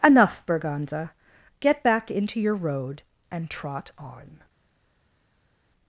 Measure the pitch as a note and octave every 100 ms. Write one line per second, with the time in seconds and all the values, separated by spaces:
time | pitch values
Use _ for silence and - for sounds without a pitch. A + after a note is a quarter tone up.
0 | D4+ C4 G3+ - - E3 D#3 D3 D3 D3+
1 | D#3+ _ _ _ _ _ C#4+ D4 B3 A3
2 | - G3+ G#3 A#3 G#3+ G#3 E3 C#3 C3 C#3+
3 | _ _ _ E3+ D#3+ - D3 C#3 - -
4 | C#3 A#2+ - D#3 _ _ _ _ _ _
5 | _ _ _ _ _ _ _ _